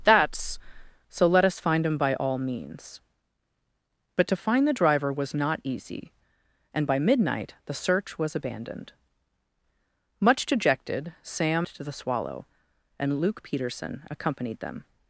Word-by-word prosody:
"That's - - +5 0.5
so 180 - +4
let 185 +2 +7
us 190 - +1
find 160 -1 +2
him 155 -1 +1
by 140 -2 +2
all 130 0 -1
means." 125 - -7 1.1
But 180 - +4
to 190 - +2
find 245 +9 +3
the 300 - +3
driver 150 - +3
was 140 -1 -4
not 145 +2 0
easy, 130 -2 -7 0.6
and 150 -1 0
by 135 -1 +2
midnight 230 - +2
the 145 - -6
search 185 +6 0
was 155 0 -2
abandoned. 120 -6 -7 1.3
Much 245 +5 +5
dejected, 170 - +1
Sam 165 +1 0
to 150 - -13
the 145 0 -8
Swallow, 125 -4 -5 0.5
and 140 0 -1
Luke 190 +6 -1
Peterson 125 -4 -6
accompanied 135 -7 -4
them. - - -9
150 Hz, 140 wpm, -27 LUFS, 135-175 Hz, 1.3 s, let